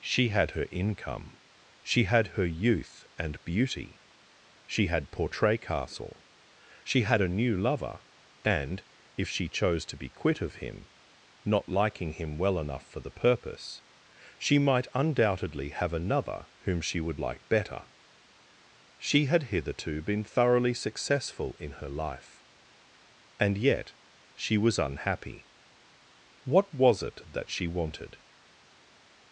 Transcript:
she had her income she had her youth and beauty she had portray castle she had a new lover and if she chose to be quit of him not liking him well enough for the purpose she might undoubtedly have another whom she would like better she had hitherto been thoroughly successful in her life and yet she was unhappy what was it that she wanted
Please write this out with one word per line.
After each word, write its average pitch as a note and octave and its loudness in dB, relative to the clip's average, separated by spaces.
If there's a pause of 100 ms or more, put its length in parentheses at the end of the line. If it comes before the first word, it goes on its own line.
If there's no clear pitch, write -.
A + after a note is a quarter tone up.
she B2 2
had G2+ 2
her D#2 -2
income F2+ -4 (420)
she - 2
had A2 4
her G2 0
youth F2 0 (140)
and D2+ -4
beauty F2+ -4 (640)
she G#2 0
had D#2+ 0
portray G#2+ 0
castle - -6 (600)
she B2+ 0
had G#2 4
a F#2 2
new G#2+ 0
lover F#2 -2 (420)
and E2 0 (320)
if F#2+ -2
she - -4
chose E2+ 0
to - -12
be C#2 -10
quit - -2
of D#2 -6
him G1+ -10 (560)
not G#2 2
liking F#2 0
him D#2 -6
well F#2+ 2
enough C#2+ -6
for - -10
the - -12
purpose - -2 (560)
she - 4
might C3+ 4
undoubtedly G2+ 2
have E2 -2
another E2+ -2 (140)
whom F2 0
she - -4
would D#2+ -2
like B1+ -6
better - 0 (1080)
she - 2
had C3+ 2
hitherto D2+ -2
been G#2 -2
thoroughly B2 2
successful - -4
in D2+ -8
her C#2+ -10
life C#2+ -8 (920)
and G2+ 2
yet G#2 0 (380)
she - 0
was G#2+ 4
unhappy C#2+ -4 (960)
what E3 2
was B2+ 6
it - -8 (120)
that - -4
she - -4
wanted E2 -4 (1120)